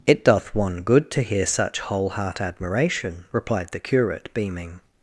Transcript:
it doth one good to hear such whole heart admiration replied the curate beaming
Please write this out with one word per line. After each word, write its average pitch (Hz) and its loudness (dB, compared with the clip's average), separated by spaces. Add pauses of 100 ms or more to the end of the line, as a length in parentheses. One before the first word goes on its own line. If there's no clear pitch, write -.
it - 4
doth 107 4
one 92 0
good 123 4
to 143 0
hear 101 0
such - -2
whole 98 -2
heart 95 -4
admiration 92 -4
replied 107 -2
the 98 -8
curate 117 0
beaming 87 -6 (240)